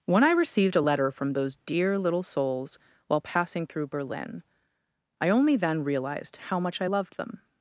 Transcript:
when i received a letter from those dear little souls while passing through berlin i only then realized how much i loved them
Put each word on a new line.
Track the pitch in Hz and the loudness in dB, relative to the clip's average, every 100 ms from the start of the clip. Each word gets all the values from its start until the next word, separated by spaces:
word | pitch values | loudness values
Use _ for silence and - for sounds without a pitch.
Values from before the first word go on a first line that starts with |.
when | - 185 | 2 4
i | 294 | 6
received | 349 330 - 190 | 4 2 2 2
a | 175 | 4
letter | 147 143 135 | 2 2 0
from | - 139 | 0 -4
those | 139 139 135 | -2 -4 -6
dear | - 165 185 196 | -4 -2 0 0
little | 180 175 | 0 -2
souls | 180 - 135 131 131 - _ _ _ | -4 -2 -2 -2 -6 -14 _ _ _
while | 151 | -2
passing | - 175 175 170 165 | 0 -2 -2 -4 -6
through | 156 147 | -6 -4
berlin | 147 135 92 - 175 _ _ _ _ _ _ _ _ | -6 -6 -8 -10 -12 _ _ _ _ _ _ _ _
i | 165 | 2
only | 226 294 269 | 4 4 4
then | 170 160 | 2 0
realized | 143 139 135 147 - - | 0 -2 -2 -8 -10 -18
how | - 185 | -4 -2
much | 180 - | -2 -2
i | |
loved | 185 202 185 - | -2 -2 -2 -8
them | - 185 _ _ | -10 -12 _ _